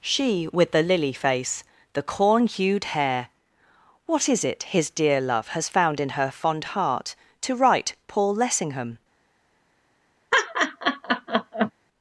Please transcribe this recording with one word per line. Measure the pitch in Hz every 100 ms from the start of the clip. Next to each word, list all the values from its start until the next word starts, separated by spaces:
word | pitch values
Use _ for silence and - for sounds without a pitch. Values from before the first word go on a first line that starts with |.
She | - - 269 185 160
with | 170 165
the | 160
lily | 170 185 143
face, | 127 139 127 127 - - _ _
the | -
corn | - - 202 226 233
hued | - 190 202 -
hair! | 156 139 127 120 _ _ _ _ _ _ _ -
What | 311 -
is | -
it | 139 -
his | - 175 151
dear | - 151 139
love | 131 117 -
has | 165 156
found | 190 170 147
in | 143
her | 135 135
fond | - 165 156
heart | - 208 165 123 - - _ _
to | - 247
write | 254 165 - - -
Paul | - 202
Lessingham? | 202 240 - 160 135 120 117 _ _ _ _ _ _ _ _ _ _ _ _ _ 523 - 523 320 - - - - - - 233 - - 226 _ _ _